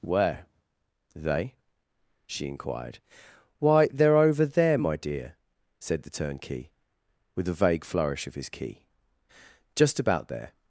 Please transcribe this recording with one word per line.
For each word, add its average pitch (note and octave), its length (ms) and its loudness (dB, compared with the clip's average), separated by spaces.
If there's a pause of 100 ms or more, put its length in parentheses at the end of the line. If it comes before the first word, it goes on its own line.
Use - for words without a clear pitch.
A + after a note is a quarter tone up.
'Where F2+ 440 0 (680)
they?' D#2 400 -4 (680)
she - 220 -8
inquired. B1 520 -10 (600)
'Why, D3+ 280 6
they're D3+ 300 4
over D#3 280 4
there, D#3+ 320 2
my E2 200 0
dear,' D2 400 -8 (420)
said D#2+ 240 -4
the C2+ 60 -16
turnkey, C#2 640 -8 (640)
with F2+ 120 -2
a F2+ 60 -2
vague E2 320 2
flourish D2 420 -2
of C#2 80 -14
his C#2 140 -10
key. - 360 -12 (920)
'Just D3+ 240 2
about G#2 280 0
there. A#1+ 240 -10 (180)